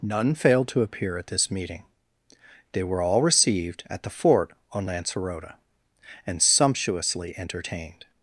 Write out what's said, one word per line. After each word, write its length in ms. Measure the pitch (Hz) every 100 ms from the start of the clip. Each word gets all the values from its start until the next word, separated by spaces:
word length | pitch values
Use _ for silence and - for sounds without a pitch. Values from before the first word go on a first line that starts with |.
None 320 | 107 104 120
failed 340 | 156 147 127 127
to 120 | 131
appear 360 | 110 - 98 87
at 80 | -
this 240 | 92 -
meeting; 320 | 95 87 90 - _ _ _ _ - - - _
they 120 | 98
were 200 | 90 92
all 180 | 87 104
received 640 | 165 - - 98 85 - -
at 140 | -
the 80 | -
fort 420 | - 175 117 82 - _
on 160 | 104
Lancerota, 720 | 95 87 85 104 92 82 - - _ _ _ _ - -
and 160 | - 87
sumptuously 960 | - - 139 127 - 90 - 87 87 -
entertained. 680 | 87 90 - 92 82 - - _